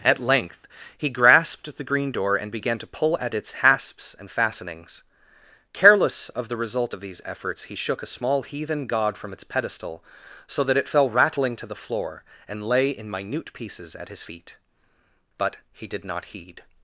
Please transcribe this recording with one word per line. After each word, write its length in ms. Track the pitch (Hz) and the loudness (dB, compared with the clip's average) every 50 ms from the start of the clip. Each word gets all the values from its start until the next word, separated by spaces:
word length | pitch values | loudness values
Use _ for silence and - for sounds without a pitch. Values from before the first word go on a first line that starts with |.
| - | 4
At 160 | 123 139 135 | 4 2 4
length 480 | 127 120 135 131 92 87 - _ - _ - - - - - | 4 4 4 4 2 -2 -12 _ -20 _ -20 -20 -20 -20 -10
he 120 | _ - 143 | _ -6 -4
grasped 680 | 123 127 123 123 131 160 165 - - - - 151 - | 0 6 8 10 10 10 6 2 -10 -10 -12 -14 -10
the 60 | - 139 | -10 -4
green 280 | - 139 139 139 139 | -2 -2 0 0 -2
door 240 | 123 107 95 98 101 | -2 0 2 2 2
and 160 | 92 - 107 | 0 0 -4
began 280 | 104 110 - 120 117 110 | -6 -4 -2 -2 -2 -2
to 80 | - | -6
pull 320 | - - - 156 156 165 - | -14 -4 0 2 2 2 0
at 140 | 127 120 113 | -2 -2 -2
its 280 | 107 - - - - | -4 -4 -6 -6 6
hasps 540 | - 135 139 - - - - - - - - | 6 6 6 6 0 -12 -14 -14 -14 -14 -14
and 140 | - 101 95 | -16 -16 -8
fastenings. 720 | - - 117 110 - - 98 87 82 82 85 - - - _ _ _ _ _ _ _ - - - - _ _ _ - | -2 0 0 0 -2 -6 -10 -10 -12 -12 -16 -16 -18 -18 _ _ _ _ _ _ _ -20 -20 -20 -20 _ _ _ -4
Careless 560 | - 185 202 214 202 175 131 - - - - | 8 8 8 10 10 4 2 0 -4 -8 -6
of 200 | - 117 120 110 | -6 -8 -6 -6
the 80 | 120 | -4
result 380 | 113 117 107 107 127 120 120 - | -4 -4 -2 -2 -2 -2 -2 -4
of 80 | 90 | -8
these 200 | 98 95 90 - - | -8 -12 -12 -12 -10
efforts 380 | 95 95 - - 92 90 - - | -12 -12 -6 -6 -6 -6 -6 -10
he 120 | - 104 | -10 -10
shook 260 | - - - 131 - | -6 -4 -4 -4 -4
a 60 | - | -4
small 360 | - - - 123 127 143 139 123 | -10 -8 -4 0 0 0 0 -2
heathen 440 | - 147 143 151 147 156 151 139 | -4 -8 -8 -4 -4 -4 -4 -2
god 300 | 110 120 113 107 107 98 | -2 -2 0 0 0 -2
from 160 | - - 101 95 | -4 -10 -12 -10
its 100 | - - | -12 -14
pedestal 600 | _ - 131 123 104 - - - 87 82 82 _ - - - - - - - - | _ -4 -2 -2 -2 -8 -8 -8 -10 -10 -10 _ -20 -20 -20 -20 -20 -20 -20 -14
so 160 | - - - 139 | -6 -2 0 2
that 140 | 127 131 | 4 4
it 120 | 135 131 | 2 2
fell 220 | - - 147 139 123 | 4 4 4 4 4
rattling 480 | 107 123 135 156 - 143 135 123 120 | 4 4 4 4 2 0 0 0 -2
to 100 | 107 - | -6 -10
the 80 | 104 107 | -12 -12
floor 480 | - - - 120 107 90 82 80 76 _ _ - - - | -12 -6 -4 -2 -2 -2 -4 -6 -10 _ _ -20 -20 -12
and 220 | - 104 107 104 110 | -10 -8 -6 0 2
lay 220 | 123 131 135 139 | 2 4 4 2
in 180 | - - 110 107 | -2 -4 -8 -6
minute 440 | 101 95 98 98 127 160 - - - | -6 -6 -6 -6 -6 -6 -8 -10 -12
pieces 420 | - 120 101 - - 92 80 - | -12 -10 -10 -10 -12 -14 -14 -12
at 140 | 87 87 - | -12 -12 -10
his 140 | 101 - | -10 -12
feet. 360 | - - 85 87 _ - - _ _ _ _ _ _ _ _ _ _ _ _ _ _ _ _ - | -12 -12 -14 -16 _ -20 -20 _ _ _ _ _ _ _ _ _ _ _ _ _ _ _ _ -2
But 180 | 98 98 - - _ _ | -2 -2 -2 -6 _ _
he 140 | _ - 113 | _ -14 -8
did 180 | 104 104 95 98 | -6 -6 -6 -4
not 220 | 95 87 87 - | -4 -6 -6 -6
heed. 380 | - - 98 87 92 87 - - _ _ _ | -8 -16 -16 -16 -16 -20 -20 -20 _ _ _